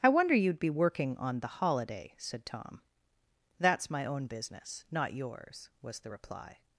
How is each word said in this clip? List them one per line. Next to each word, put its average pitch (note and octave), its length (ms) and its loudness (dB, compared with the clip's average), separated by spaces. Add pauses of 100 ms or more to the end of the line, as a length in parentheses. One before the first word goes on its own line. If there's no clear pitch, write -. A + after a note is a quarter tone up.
"I B3+ 60 10
wonder E4 240 6
you'd F#3 260 4
be D#3+ 120 2
working D3+ 460 2
on B2+ 240 -2
the - 200 -8
holiday!" A#2+ 560 0
said - 260 -10
Tom. - 380 -12 (760)
"That's F3+ 320 4
my C#3+ 120 -2
own C3+ 220 -4
business, - 640 -10
not D#3 240 -2
yours," - 560 -10 (140)
was A#2 160 -10
the A2+ 100 -12
reply. - 520 -12 (200)